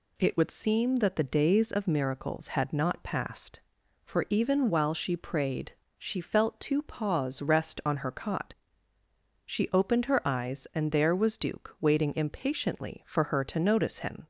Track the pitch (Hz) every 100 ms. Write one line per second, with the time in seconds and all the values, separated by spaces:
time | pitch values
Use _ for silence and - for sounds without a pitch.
0 | _ _ 185 - 156 - 214 220 247 262
1 | 208 - 139 147 151 202 220 208 196 151
2 | 135 131 - - - - 135 147 165 -
3 | - 143 120 - - - _ _ _ _
4 | - 175 - 208 233 285 247 165 151 160
5 | - 170 - 160 139 131 127 - _ _
6 | - 185 - 214 220 _ - 277 - -
7 | 208 165 131 135 143 160 - - 151 139
8 | 131 - 214 196 - - _ _ _ _
9 | _ _ _ _ - - - 185 190 240
10 | 240 269 147 127 123 135 - 160 151 151
11 | 156 185 220 - - - - - 151 151
12 | 147 160 151 - 269 302 - - 107 -
13 | - - 151 143 135 170 185 220 165 -
14 | - -